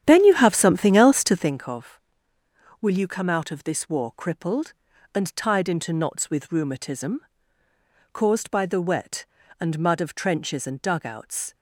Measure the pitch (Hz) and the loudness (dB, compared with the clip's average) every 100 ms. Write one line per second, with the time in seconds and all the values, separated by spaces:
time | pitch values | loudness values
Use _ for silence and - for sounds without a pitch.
0 | - 339 403 339 240 - 196 180 208 196 | 6 8 8 8 4 6 4 4 4 8
1 | 254 269 - 190 156 135 - 120 - _ | 6 6 0 0 -2 -4 -8 -10 -12 _
2 | _ _ _ _ _ _ _ _ 214 185 | _ _ _ _ _ _ _ _ -2 0
3 | 190 190 180 165 156 147 - 151 - 151 | -2 -4 -2 -2 -4 -8 -6 -6 -4 -4
4 | 117 - 180 160 175 247 320 _ _ _ | -6 -6 -8 -6 -4 -4 -6 _ _ _
5 | _ 202 185 - 226 202 185 170 - 165 | _ -6 -6 -4 -2 -2 0 -4 -4 -4
6 | 160 - - 147 - 165 143 131 - 135 | -4 -6 -6 -6 -4 -4 -4 -8 -10 -8
7 | 139 262 _ _ _ _ _ _ _ _ | -8 -8 _ _ _ _ _ _ _ _
8 | _ - 214 220 - 208 190 190 175 156 | _ -2 0 0 -2 -4 -2 -2 -2 -4
9 | - - - _ _ - 165 156 170 170 | -6 -14 -14 _ _ -8 -6 -2 0 0
10 | 165 - 190 156 - 143 131 135 196 165 | -4 -4 -4 -2 -4 -8 -8 -8 -4 -4
11 | 127 110 - - - _ | -6 -14 -12 -10 -10 _